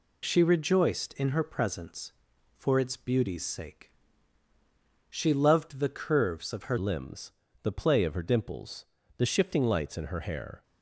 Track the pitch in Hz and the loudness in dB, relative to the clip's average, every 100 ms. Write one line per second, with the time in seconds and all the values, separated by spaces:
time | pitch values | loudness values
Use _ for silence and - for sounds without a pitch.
0 | _ _ - 175 165 170 151 185 147 92 | _ _ 0 4 4 4 4 4 4 0
1 | - - 139 147 151 - 110 - 85 - | -10 -4 -2 0 -4 -2 -2 -2 -12 -14
2 | - _ _ _ _ _ - 131 127 - | -16 _ _ _ _ _ 2 2 0 -6
3 | - 127 113 87 - - 78 _ - _ | -2 0 0 -2 -8 -8 -10 _ -20 _
4 | _ _ _ _ _ _ _ _ _ _ | _ _ _ _ _ _ _ _ _ _
5 | _ - 160 139 147 160 - 131 143 - | _ -2 0 4 6 4 2 -4 -4 -4
6 | - 151 101 82 - 104 - 123 98 80 | 0 2 2 -2 -8 -10 -4 -2 0 -2
7 | 65 - - _ _ _ 107 - 165 135 | -6 -14 -18 _ _ _ -6 -2 2 2
8 | 85 85 82 120 - 65 52 - - _ | 2 -2 0 0 0 -10 -10 -16 -18 _
9 | _ - 123 - 180 156 120 92 76 - | _ -2 0 2 2 2 2 0 -2 -6
10 | 76 87 - 76 53 - _ _ | -6 -6 -6 -8 -8 -16 _ _